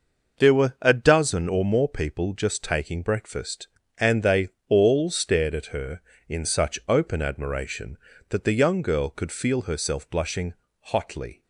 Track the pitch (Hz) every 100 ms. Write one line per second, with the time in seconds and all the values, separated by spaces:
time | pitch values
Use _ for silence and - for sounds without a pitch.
0 | _ _ _ _ 139 135 135 - 127 127
1 | 151 156 147 92 85 95 98 113 143 -
2 | 78 - 92 98 104 - - 78 - 85
3 | 85 107 - 69 - - - _ _ -
4 | 113 113 101 95 92 _ _ 104 104 139
5 | 170 - - 87 78 76 - 73 65 -
6 | _ _ _ 82 78 - 78 - - 127
7 | 165 87 71 69 69 67 67 - 55 -
8 | _ - _ 101 - 107 147 190 104 76
9 | 69 - 85 - 127 131 104 78 - 71
10 | - 87 78 - 90 - _ _ - 107
11 | - - 62 -